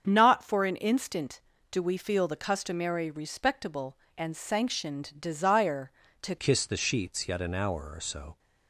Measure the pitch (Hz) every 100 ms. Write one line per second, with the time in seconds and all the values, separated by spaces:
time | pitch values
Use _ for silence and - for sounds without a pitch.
0 | - 208 233 - - 202 190 185 208 262
1 | - 175 135 - _ _ _ 185 175 185
2 | - 202 175 151 - 196 - 175 175 175
3 | 165 151 156 - 254 277 185 147 131 _
4 | _ - 160 160 - 214 247 - 160 143
5 | 143 147 170 151 190 214 190 139 131 _
6 | _ _ - 180 - 127 - 95 - 127
7 | 87 - - 87 87 92 101 80 73 80
8 | - 73 69 - _ _